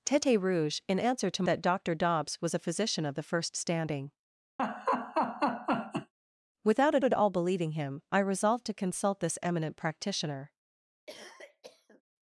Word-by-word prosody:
Tete 270 -4 +4
Rouge, 170 -6 0
in 190 -1 +2
answer 235 -2 +1
to 185 +2 -2
that 170 -3 +2
Doctor 180 -1 +1
Dobbs 165 -3 0
was 170 0 -2
a - - +2
physician 175 0 -1
of 140 -2 -4
the 160 - -5
first 170 0 -2
standing. 155 -5 -2 2.5
Without 275 +8 +5
at 275 -1 +4
at 245 -3 +5
all 210 -1 +5
believing 180 -2 0
him, 145 -1 -5
I 195 - +5
resolved 210 +5 +2
to 215 - -3
consult 195 +1 -1
this 170 -2 -1
eminent 170 -3 -2
practitioner. 155 -4 -4
180 Hz, 135 wpm, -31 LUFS, 160-205 Hz, 2.5 s, Without